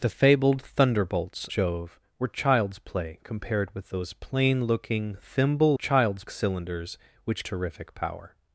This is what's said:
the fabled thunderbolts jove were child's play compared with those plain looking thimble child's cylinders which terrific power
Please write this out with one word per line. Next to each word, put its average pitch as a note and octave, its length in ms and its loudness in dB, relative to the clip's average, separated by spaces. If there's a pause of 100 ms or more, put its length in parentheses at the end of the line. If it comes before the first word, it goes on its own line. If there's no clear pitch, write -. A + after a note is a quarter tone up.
the A#2+ 80 0
fabled C3+ 540 4
thunderbolts G2+ 840 0
jove E2+ 540 -2 (180)
were B2 80 -2
child's A#2 520 0
play E2 440 -6
compared G#2 500 -4
with G2+ 180 -10
those F2+ 220 -6
plain C3 520 0
looking A2 500 -2
thimble C#3+ 640 2
child's A#2+ 560 2
cylinders F2+ 720 -4 (240)
which - 220 -4
terrific - 520 -8
power E2+ 420 -8 (180)